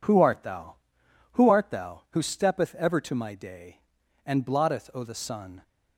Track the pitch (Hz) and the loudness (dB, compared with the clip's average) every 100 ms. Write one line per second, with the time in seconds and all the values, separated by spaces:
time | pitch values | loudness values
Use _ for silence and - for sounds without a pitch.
0 | - 208 147 113 110 92 85 - _ _ | 4 6 6 2 -10 -12 -14 -20 _ _
1 | _ _ _ - 247 196 - 101 90 87 | _ _ _ 4 6 6 2 -8 -10 -16
2 | _ 165 - - 196 185 165 - 165 165 | _ -4 -4 0 -2 0 -4 -2 -2 -2
3 | - 127 110 98 98 90 87 _ _ _ | -4 -6 -6 -12 -14 -16 -18 _ _ _
4 | _ _ - 139 127 139 160 127 - 131 | _ _ -2 -2 0 0 2 0 -6 -10
5 | 117 107 - 110 95 92 _ _ _ | -10 -10 -10 -10 -12 -18 _ _ _